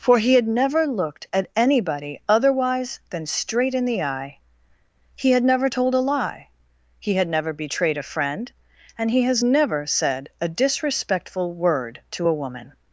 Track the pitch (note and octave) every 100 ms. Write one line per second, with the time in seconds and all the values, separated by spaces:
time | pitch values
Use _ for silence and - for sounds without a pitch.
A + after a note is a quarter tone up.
0 | - A#3+ A3 C4 A3 A3+ C4+ D#4 D4+ A3+
1 | D#3 - - F#3+ F#3+ - B3 C#4 E3+ C#3+
2 | D3 C#3+ - A3 C4+ C4 B3+ B3+ B3+ -
3 | _ E3+ D#3 - - A3+ C4 B3+ B3 A3+
4 | D3 C3+ C3+ - _ _ _ _ _ _
5 | _ - C4 B3+ B3 B3+ C4 B3+ B3+ B3+
6 | C4 C#4+ F#3+ C3+ - _ _ _ _ _
7 | G#3 F#3+ F3 D#3+ D#3 D#3 D3+ - E3 D3
8 | - D#3+ C#3+ D#3 B3 _ _ _ - -
9 | A3+ B3+ B3 A#3+ A#3+ C#4 C#4 D3+ D3 -
10 | D3+ C3 C3+ _ E3+ E3 C4+ - D4+ -
11 | - F#3 - F#3+ F3 F3 F3 C#3+ A#2+ -
12 | _ - E3+ D#3 C3+ B2 B2+ _ _